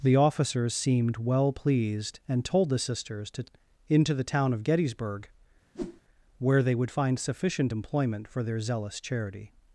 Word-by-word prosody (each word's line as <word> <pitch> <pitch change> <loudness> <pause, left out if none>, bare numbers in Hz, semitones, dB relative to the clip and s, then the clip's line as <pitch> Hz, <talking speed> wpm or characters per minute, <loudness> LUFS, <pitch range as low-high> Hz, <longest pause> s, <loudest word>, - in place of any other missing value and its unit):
The 130 -1 +6
officers 135 -5 +3
seemed 120 -3 +2
well 130 +4 +2
pleased 110 -7 -1
and 125 -3 0
told 185 +5 +2
the 130 -2 +1
Sisters 110 -4 -5
to 125 - -8 0.4
into 155 -1 +5
the 130 -2 -2
town 135 0 +1
of 110 -2 -5
Gettysburg, 115 -10 -1 1.1
where 135 +2 +4
they 130 -1 +2
would 120 0 -1
find 130 -3 +1
sufficient 140 -2 -1
employment 110 -1 -2
for 125 - -5
their 115 0 -3
zealous 110 -3 -4
charity. 105 -3 -7
125 Hz, 155 wpm, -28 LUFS, 115-140 Hz, 1.1 s, The